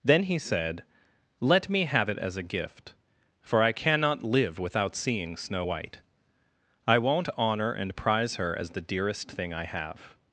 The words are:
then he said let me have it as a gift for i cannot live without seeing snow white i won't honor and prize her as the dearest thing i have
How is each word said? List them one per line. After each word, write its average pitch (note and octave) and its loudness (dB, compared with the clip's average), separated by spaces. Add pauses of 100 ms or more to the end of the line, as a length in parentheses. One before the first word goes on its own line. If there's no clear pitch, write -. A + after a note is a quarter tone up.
then D#3 6
he F3+ 0
said E2 -2 (560)
let F3+ 4
me G3 2
have A#2+ 2
it G2+ -2
as F#2 -4
a F#2+ -4
gift F2 -8 (480)
for A2 4
i A2+ 6
cannot D3+ 0
live A2 2
without F#2+ 0
seeing F2 -4
snow F2+ -4
white E2+ -6 (880)
i A#2 6
won't D3 0
honor A2 0
and G2 -4
prize A2+ 0
her E2+ -2
as E2+ -6
the F#2 -8
dearest G2 -4
thing F2 -6
i E2 -4
have D#2+ -8 (180)